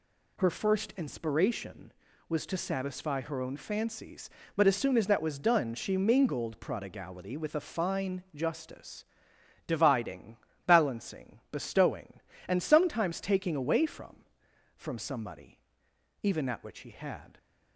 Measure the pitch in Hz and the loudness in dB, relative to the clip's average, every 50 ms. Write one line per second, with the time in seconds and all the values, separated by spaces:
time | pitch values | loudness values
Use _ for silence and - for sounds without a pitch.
0 | _ _ _ _ _ _ _ - 190 180 - - - 214 214 208 - - - - | _ _ _ _ _ _ _ 0 0 0 0 0 2 2 2 2 0 -8 -8 -8
1 | 160 143 - - - - 139 156 180 240 220 - - 90 82 - 95 101 _ _ | -8 -8 -8 -6 -4 0 2 2 2 2 0 -4 -10 -12 -14 -14 -18 -20 _ _
2 | _ _ _ _ _ _ 165 151 - - 190 185 - - 165 131 131 143 135 - | _ _ _ _ _ _ -2 -2 -2 -4 -6 -6 -4 -4 -4 -2 -2 -4 -6 -6
3 | - - 139 135 131 - 147 127 127 127 135 147 - - 208 214 220 226 - - | -4 -2 -2 -2 -4 -4 -4 -4 -2 -4 -6 -8 -6 -6 -4 -4 -4 -4 -6 -10
4 | 101 82 87 - - - - - - - _ - 202 196 190 - - 277 262 233 | -14 -14 -14 -16 -16 -18 -18 -20 -20 -8 _ 4 4 6 6 4 2 4 4 4
5 | 196 196 202 165 160 160 143 135 139 220 240 196 123 113 117 - - - 190 190 | 4 4 2 2 2 -2 -4 0 2 2 4 4 2 0 -6 -6 -2 -2 0 2
6 | 190 208 247 269 277 180 151 123 117 113 113 - - - 127 104 98 98 90 104 | 4 4 6 4 4 4 2 0 -2 -4 -6 -10 -6 -6 -4 -4 -4 -6 -8 -10
7 | 90 87 92 90 87 101 123 160 156 147 - - - - - - 170 185 190 196 | -10 -10 -10 -10 -8 -8 -6 -6 -6 -4 -4 -6 -6 -6 -4 -2 -2 0 0 -2
8 | 196 190 185 180 180 _ - 143 160 165 156 - - - - - - - - - | -2 -4 -6 -6 -10 _ -8 -4 -4 -4 -4 -6 -14 -16 -18 -18 -16 -18 -18 -18
9 | - _ _ _ _ _ _ _ _ _ _ _ _ - 165 143 160 147 135 123 | -20 _ _ _ _ _ _ _ _ _ _ _ _ -2 2 6 6 6 6 6
10 | 117 107 87 90 - 107 113 _ _ _ _ _ _ - 175 170 156 139 123 113 | 2 -4 -8 -12 -14 -18 -18 _ _ _ _ _ _ 6 8 8 8 4 -2 -6
11 | - - - - - - - - _ _ - 139 - - - 190 185 156 107 85 | -8 -12 -14 -16 -16 -20 -20 -20 _ _ -8 -8 -8 0 4 4 4 4 2 -2
12 | - - - - _ _ - - - - 185 180 - - 294 320 370 359 - 226 | -12 -18 -20 -20 _ _ -20 -18 -4 -2 -2 -2 6 6 6 6 6 4 0 -2
13 | 208 175 165 - - - 202 190 - 185 156 139 127 127 180 262 320 - - - | -2 -2 -4 -6 0 0 0 0 2 -2 -2 -2 0 2 2 2 2 0 -4 -12
14 | - - - - _ _ _ _ _ _ _ _ _ _ _ _ - 160 127 113 | -14 -16 -16 -20 _ _ _ _ _ _ _ _ _ _ _ _ -8 -8 -6 -6
15 | - - 139 117 110 101 80 73 71 - - _ _ _ _ _ _ _ _ _ | -6 -6 -6 -6 -6 -8 -10 -12 -16 -20 -20 _ _ _ _ _ _ _ _ _
16 | _ _ _ _ - 202 180 160 139 131 117 - - 110 - - - 117 104 - | _ _ _ _ -2 0 0 0 0 -2 -4 -6 -8 -12 -12 -12 -16 -16 -14 -10
17 | 151 147 110 80 78 - - _ _ _ _ _ _ _ _ | -10 -10 -10 -10 -14 -18 -20 _ _ _ _ _ _ _ _